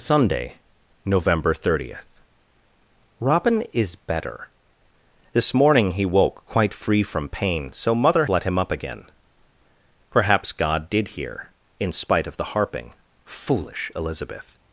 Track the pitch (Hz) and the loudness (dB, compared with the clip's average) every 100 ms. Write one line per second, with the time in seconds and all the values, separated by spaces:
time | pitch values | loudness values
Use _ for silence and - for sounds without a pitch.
0 | - 151 110 65 62 - _ _ _ _ | 2 4 4 0 -6 -14 _ _ _ _
1 | 98 98 90 82 78 78 92 78 62 - | 0 2 2 2 2 0 0 -2 -4 -14
2 | - _ _ _ _ _ _ _ _ _ | -20 _ _ _ _ _ _ _ _ _
3 | _ _ 123 170 233 226 - 120 98 - | _ _ 0 2 2 0 0 -2 -2 -4
4 | - 82 - 55 - _ _ _ _ _ | -6 -4 -4 -12 -18 _ _ _ _ _
5 | _ _ _ 120 - 131 143 143 98 90 | _ _ _ -2 2 4 6 6 2 0
6 | 98 92 80 - _ 113 110 - - 104 | 2 4 4 0 _ 0 0 -2 0 0
7 | 101 - 71 - 98 82 67 - - 117 | 2 -4 -6 -4 -4 -4 -6 -4 -2 2
8 | 139 165 139 90 95 92 92 76 69 - | 2 2 2 0 0 -2 -2 -4 -6 -12
9 | - _ _ _ _ _ _ _ _ _ | -16 _ _ _ _ _ _ _ _ _
10 | _ 120 98 101 - - 78 80 80 104 | _ 0 4 2 0 -4 -2 -2 0 -2
11 | 104 - 64 52 - _ _ _ 95 - | -2 -8 -10 -10 -18 _ _ _ -6 -4
12 | - 90 80 - - 107 101 60 58 - | 0 0 0 -8 -4 -2 -2 -4 -12 -20
13 | _ _ - - - 117 76 - - - | _ _ -18 -14 -2 -2 -2 -10 -10 -6
14 | 82 80 - 50 - _ _ | -6 -6 -8 -12 -16 _ _